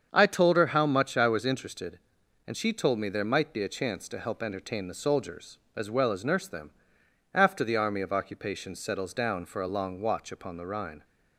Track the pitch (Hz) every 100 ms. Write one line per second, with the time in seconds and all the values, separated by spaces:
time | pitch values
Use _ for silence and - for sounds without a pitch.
0 | _ - 202 - 175 175 160 151 151 135
1 | 135 131 120 110 123 131 101 - 90 -
2 | _ _ _ _ - 120 226 220 151 113
3 | 104 104 104 143 151 110 98 - 131 95
4 | - 98 117 104 113 95 - 110 92 -
5 | 147 143 87 80 - - _ - 101 120
6 | 127 95 127 185 - 82 76 _ _ _
7 | _ _ _ 180 190 196 113 113 107 101
8 | 95 98 - 98 107 95 98 90 - 95
9 | 92 - 117 95 87 104 92 101 95 92
10 | 110 98 - - 98 85 87 104 87 76
11 | _ _ _